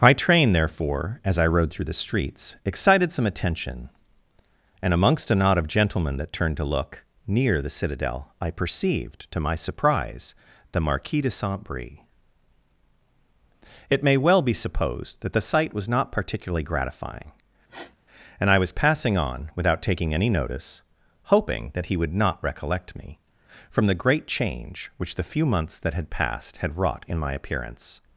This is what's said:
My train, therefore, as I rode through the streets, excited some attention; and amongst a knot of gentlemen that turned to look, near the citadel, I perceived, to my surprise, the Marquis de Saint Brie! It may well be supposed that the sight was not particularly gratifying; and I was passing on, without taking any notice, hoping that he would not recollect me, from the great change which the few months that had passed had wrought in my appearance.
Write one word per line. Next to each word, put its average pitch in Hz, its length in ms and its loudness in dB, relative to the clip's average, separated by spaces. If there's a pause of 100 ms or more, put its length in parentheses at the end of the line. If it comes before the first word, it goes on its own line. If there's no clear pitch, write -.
My 123 120 8
train, 151 400 4
therefore, 80 680 0
as 92 140 2
I 82 80 6
rode 82 240 4
through - 160 -6
the - 80 -6
streets, - 720 -4
excited 180 460 4
some 120 160 0
attention; 65 640 -4 (920)
and 90 140 2
amongst 104 340 4
a 110 60 4
knot 95 240 4
of 82 80 -2
gentlemen 85 500 0
that 73 160 -6
turned 78 240 -2
to 78 60 -4
look, 71 420 -4 (220)
near 104 340 2
the 71 80 -6
citadel, 67 720 -4
I 85 80 -2
perceived, - 800 -4
to - 100 -6
my 78 140 -2
surprise, 82 800 -2 (380)
the 92 80 0
Marquis 78 420 -2
de 135 80 -2
Saint 98 340 -4
Brie! 64 380 -12 (1900)
It 139 120 2
may 139 140 6
well 170 240 6
be 127 120 2
supposed - 680 -2
that - 120 -4
the 110 80 2
sight 156 300 0
was 101 160 -4
not 120 240 0
particularly 90 520 -4
gratifying; 65 680 -6 (1080)
and 98 100 4
I 98 80 6
was 92 140 2
passing 143 440 2
on, 69 380 -2
without 85 260 2
taking 85 320 0
any 92 160 2
notice, 69 540 -2 (440)
hoping 69 480 0
that 87 120 -4
he 95 80 -2
would 82 200 0
not 98 280 0
recollect 76 540 -6
me, - 240 -16 (500)
from 110 160 2
the 95 160 2
great 143 240 2
change 64 680 -6
which - 180 -6
the - 80 -4
few 156 240 -2
months 90 320 -2
that 78 160 -2
had 80 160 -4
passed - 460 -4
had 82 220 -4
wrought 87 280 -2
in 85 100 -4
my 71 160 -2
appearance. 60 680 -8 (160)